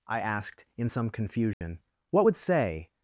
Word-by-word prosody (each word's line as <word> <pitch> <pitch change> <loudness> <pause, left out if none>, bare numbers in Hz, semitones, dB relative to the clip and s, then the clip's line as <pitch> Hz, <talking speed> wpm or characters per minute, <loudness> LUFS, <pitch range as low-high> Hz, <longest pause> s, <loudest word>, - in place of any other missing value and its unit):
I 115 +1 -2
asked, 105 -2 -5
in 120 0 -1
some 115 -1 0
confusion, 105 -6 -4 0.3
what 205 +4 +5
would 225 0 +5
say? 100 - +1
110 Hz, 160 wpm, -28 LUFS, 100-120 Hz, 0.3 s, what